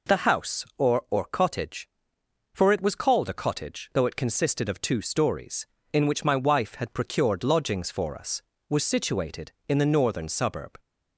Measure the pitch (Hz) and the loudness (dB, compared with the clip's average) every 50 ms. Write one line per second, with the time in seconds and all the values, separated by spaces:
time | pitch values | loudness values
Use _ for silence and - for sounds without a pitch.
0 | _ - 196 180 - 233 151 95 - - - - - - _ - 143 123 117 127 | _ 2 0 2 4 2 2 2 0 -6 -8 -10 -10 -14 _ 0 2 2 2 2
1 | - _ 113 101 90 - - - 185 175 - - 78 73 - - - _ _ _ | 0 _ -2 -2 -2 -2 0 0 0 0 0 -4 -6 -6 -8 -16 -16 _ _ _
2 | _ _ _ _ _ _ _ _ _ _ _ - 190 196 208 202 180 202 - - | _ _ _ _ _ _ _ _ _ _ _ 4 4 4 4 4 0 -2 -2 0
3 | - 269 254 202 123 98 90 - - 113 - - 78 73 - - - - _ 139 | 2 2 2 2 2 -2 -6 -2 -4 -4 -4 -4 -8 -10 -10 -12 -16 -2 _ 2
4 | 127 120 - - 135 117 - - - - - - 120 98 95 - - - 135 110 | 2 2 0 -2 -4 -2 0 0 -2 -2 0 -2 -2 -4 -4 -4 -2 -2 -2 -2
5 | - - - 156 156 143 95 67 62 - - - - _ _ _ _ _ - 151 | -2 -2 0 2 2 2 0 -2 -6 -10 -10 -12 -12 _ _ _ _ _ 0 0
6 | 147 147 147 - - 151 139 135 127 147 147 135 110 - - - 123 - _ - | 2 2 0 0 0 0 0 2 2 2 2 2 0 -4 -6 -8 -8 -6 _ -6
7 | 120 _ - - 147 113 98 87 - 127 156 165 143 - 104 92 85 - - - | -4 _ 0 0 2 2 2 0 0 2 2 2 2 0 -4 -4 -4 -6 -4 -4
8 | 87 76 67 62 - - - - _ _ _ _ _ _ 147 147 - - - 247 | -4 -4 -4 -10 -8 -8 -10 -10 _ _ _ _ _ _ 0 0 0 0 -2 -2
9 | - - 131 98 85 73 - - 78 - _ _ _ - 143 143 143 147 151 151 | 0 0 -2 -2 -2 -4 -8 -10 -12 -12 _ _ _ 0 2 2 4 4 4 4
10 | 131 117 95 90 80 80 - - 131 107 - 78 67 - _ - _ _ _ _ | 4 2 0 -2 -6 -6 -4 -2 -4 -4 -4 -6 -12 -12 _ -20 _ _ _ _
11 | _ _ _ | _ _ _